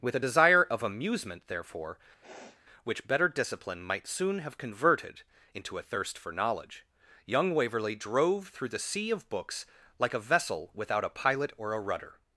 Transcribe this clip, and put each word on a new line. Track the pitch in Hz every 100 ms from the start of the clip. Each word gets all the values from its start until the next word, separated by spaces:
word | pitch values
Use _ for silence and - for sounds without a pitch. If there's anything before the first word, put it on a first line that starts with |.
With | 120
a | 131
desire | 131 135 165 180
of | - 113
amusement, | 113 104 185 233 104 87 -
therefore, | 87 - 87 80 82 - - - - - - - -
which | - 110 -
better | 143 175
discipline | 139 120 104 - 87
might | 90 98 -
soon | - 185 196
have | 143 -
converted | 123 104 160 160 - - - _ _
into | 98 - 90
a |
thirst | - 104 92 -
for | 90
knowledge, | 85 110 98 71 - _ _ _ - -
young | 123 185
Waverley | 156 120 113 107 107
drove | 104 120 170 202 185
through | - -
the | 107
sea | - 202 214
of | 208 -
books | 98 85 - - - - _
like | 123
a | 120 113
vessel | 170 - 85 76
without | 104 107 104
a | 95
pilot | - 135 135 143 -
or | 107
a | 110
rudder. | 98 85 - - _